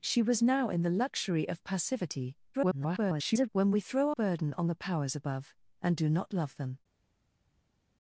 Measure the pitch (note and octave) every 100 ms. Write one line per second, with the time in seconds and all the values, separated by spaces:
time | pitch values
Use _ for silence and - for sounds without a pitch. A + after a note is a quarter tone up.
0 | - A#3+ A3 A#3 A#3 C4+ B3+ F3 E3+ F3+
1 | C4 - - E3 D#3+ F3 - F#3 - C4
2 | D#3 C#3 B2+ - - C4 C#4 C#3+ D3+ F#3
3 | G3+ D#3 - A3+ C4 F#3+ G3 G#3 - C4
4 | D4 D4+ G#3 E3 D3+ - E3+ E3 F#3+ E3+
5 | C#3 D3 C#3+ C3+ C#3 _ _ _ F3 E3
6 | D#3 D#3+ - G3 D3 - C3 C3 _ _
7 | _ _ _ _ _ _ _ _ _ _
8 | _